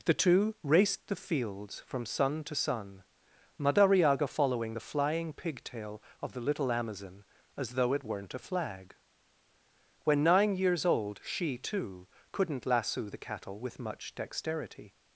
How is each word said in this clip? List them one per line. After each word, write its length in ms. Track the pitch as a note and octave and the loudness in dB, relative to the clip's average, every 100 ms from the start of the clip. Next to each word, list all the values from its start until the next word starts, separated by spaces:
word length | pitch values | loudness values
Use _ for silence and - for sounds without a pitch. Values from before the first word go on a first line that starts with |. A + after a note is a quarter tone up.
The 80 | - | 2
two 400 | D#3 F#3 F#3 G#3+ - | 2 6 6 4 -2
raced 440 | C#3+ D#3+ G#3 - - | 4 4 4 -2 -6
the 60 | |
fields 680 | G3 - D3 A2+ G2 G#2 - - | -8 -2 -2 -2 -4 -10 -12 -6
from 200 | B2+ A#2 | -6 -4
sun 360 | - C#3 D#3 | 0 0 0
to 100 | D3 | -6
sun, 480 | D3+ - A#2+ G2+ F#2+ _ _ _ _ _ - | -4 -2 -4 -6 -14 _ _ _ _ _ 0
Madariaga 680 | C#3+ C#3+ G3 F#3+ D#3 C#3 C#3+ | 2 6 6 8 6 4 0
following 460 | - C3+ B2 A2+ | 2 2 2 -2
the 100 | A2 | -6
flying 520 | - D3 C#3+ E3 E3 | -4 -2 0 0 -4
pigtail 680 | C#3+ E3+ C3+ - A#2 G#2+ G#2+ - - | -6 -8 -8 -10 -8 -8 -10 -14 -10
of 100 | C3+ | -8
the 80 | B2 | -2
little 300 | A#2+ D3 C3 | -2 0 0
Amazon 540 | A#2+ A2+ F#2+ G2 F#2+ - _ _ - | 0 -2 -6 -10 -14 -20 _ _ -6
as 140 | A#2+ | -4
though 220 | B2 B2 | 0 2
it 120 | C#3+ | 0
weren't 300 | B2 G2+ G2 | -2 -6 -6
a 40 | B2+ | -10
flag. 560 | - F3+ C3+ F#2+ F#2 - _ _ _ _ _ _ _ _ _ _ | -4 -4 -4 -8 -14 -20 _ _ _ _ _ _ _ _ _ _
When 180 | - D3 | 2 4
nine 320 | D#3 F#3 G#3 | 6 4 4
years 300 | F#3 F#3 F3 | 2 0 2
old 340 | F3+ C3+ G#2 G#2 | 2 0 0 -8
she, 320 | - - E3+ B2 | -8 -4 -4 -4
too, 500 | - G3+ A2+ F#2 F#2 _ _ | -4 -4 -4 -8 -16 _ _
couldn't 340 | - C#3 C3+ | -4 -2 -2
lasso 460 | B2+ B2 - - G#2 | 2 2 2 -4 -6
the 80 | - | -8
cattle 420 | - G#2 - G2+ | -8 -8 -8 -8
with 200 | A#2+ - | -8 -6
much 360 | A2+ - - | -8 -8 -10
dexterity. 840 | - G2+ - D#3+ D#3+ A2 - G#2 _ _ | -8 -8 -6 -4 -6 -6 -12 -16 _ _